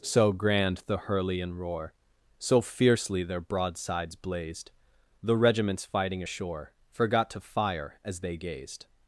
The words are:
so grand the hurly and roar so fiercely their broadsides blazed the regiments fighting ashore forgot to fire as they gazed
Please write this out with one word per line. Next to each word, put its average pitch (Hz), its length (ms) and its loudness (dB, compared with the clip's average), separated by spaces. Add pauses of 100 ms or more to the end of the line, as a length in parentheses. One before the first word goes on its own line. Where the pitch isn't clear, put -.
so 107 300 4
grand 98 540 2
the 104 100 -2
hurly 92 440 -2
and 87 180 -6
roar 85 340 -6 (460)
so 127 200 4
fiercely 113 640 2
their 90 200 -6
broadsides 85 760 -4
blazed 85 560 -8 (500)
the 113 160 2
regiments 110 480 4
fighting 92 380 -2
ashore 85 500 -8 (180)
forgot 113 420 2
to 104 100 -10
fire 90 640 -2
as 90 160 -8
they 87 160 -4
gazed 78 480 -10 (220)